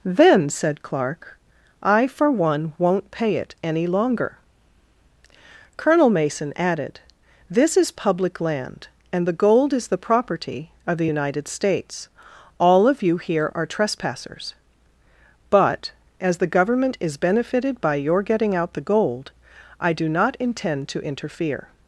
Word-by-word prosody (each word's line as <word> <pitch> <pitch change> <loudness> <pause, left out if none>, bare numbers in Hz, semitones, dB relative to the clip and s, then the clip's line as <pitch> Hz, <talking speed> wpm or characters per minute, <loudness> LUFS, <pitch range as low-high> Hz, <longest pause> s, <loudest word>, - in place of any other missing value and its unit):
"Then," 190 - +6
said 150 0 -3
Clark, 135 +2 -6 0.5
"I 215 +6 +5
for 295 +3 +1
one 160 - 0
won't 185 +3 +1
pay 225 -3 -1
it - - -6
any 165 +1 -2
longer." 215 +7 -1 1.4
Colonel 315 -3 +6
Mason 150 -6 -1
added: 170 -5 -3 0.5
"This 305 - +3
is 345 -4 +4
public 185 -4 -2
land, 150 -6 -5 0.3
and 180 0 -1
the 180 -2 -2
gold 235 +8 +5
is 245 -4 -2
the 185 - -1
property 170 - -2 0.2
of 175 - -1
the 165 -1 0
United 145 -2 -3
States; - - -3 0.5
all 185 +6 +6
of 275 -4 +1
you 175 -2 +2
here 160 -3 -2
are 165 -1 -3
trespassers, 210 +6 -4 1.0
but, - - +3 0.3
as 180 -2 -1
the 185 - 0
Government 245 +10 +2
is 160 -5 -4
benefited 240 - 0
by 150 -3 +1
your 165 +8 +1
getting 220 -1 0
out 170 0 -3
the 150 -1 -9
gold, 200 - 0 0.5
I 175 -1 +2
do 165 0 -3
not 195 +11 +1
intend 195 - -4
to - - -5
interfere." 155 +1 -7
180 Hz, 145 wpm, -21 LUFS, 155-225 Hz, 1.4 s, Then